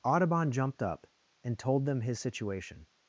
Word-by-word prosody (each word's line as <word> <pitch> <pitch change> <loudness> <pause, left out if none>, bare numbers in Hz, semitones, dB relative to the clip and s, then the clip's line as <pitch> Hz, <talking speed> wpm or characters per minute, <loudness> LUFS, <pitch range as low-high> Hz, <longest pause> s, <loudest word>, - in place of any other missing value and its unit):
Audubon 170 -3 +4
jumped 135 +1 -1
up - - -3 0.4
and 120 -3 -3
told 135 +3 +2
them 140 -3 +1
his 120 0 -2
situation. 100 - -6
130 Hz, 155 wpm, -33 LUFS, 115-140 Hz, 0.4 s, Audubon